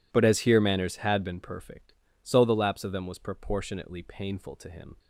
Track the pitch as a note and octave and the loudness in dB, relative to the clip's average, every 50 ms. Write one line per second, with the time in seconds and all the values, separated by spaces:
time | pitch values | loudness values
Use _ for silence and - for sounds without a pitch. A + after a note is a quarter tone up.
0 | _ _ - A#2+ A2 A2 G#2+ - - A#2 A2+ A2 G#2 G2+ G2 F#2+ F#2 F2 - - | _ _ 2 4 6 6 4 4 4 6 6 6 6 4 0 0 -2 -4 -6 -4
1 | - G#2 G#2 G2+ F#2 F#2 F2 F2 - - F#2 F#2 - - - - _ _ _ _ | -2 0 0 0 -2 -6 -10 -10 -12 -12 -14 -14 -14 -16 -20 -20 _ _ _ _
2 | _ _ _ _ _ - - B2+ B2 A2+ A2+ G#2+ G#2 G2+ G2 - - G2 F#2 F#2+ | _ _ _ _ _ 2 4 4 6 6 4 2 2 -2 -2 -4 -8 -6 -6 -6
3 | F#2 F2+ F2+ - - - F#2+ - - - G#2 G2 - - G#2 F#2 - D#2+ F2+ F2 | -6 -8 -10 -10 -10 -12 -12 -10 -6 -4 -4 -4 -4 -6 -8 -10 -10 -10 -12 -14
4 | E2+ - - - F#2+ G2 G2 F#2 - - D#2 _ - F2+ E2+ E2+ - C#2+ C#2+ _ | -14 -14 -14 -10 -8 -8 -8 -8 -10 -14 -16 _ -16 -18 -16 -16 -16 -18 -20 _
5 | _ | _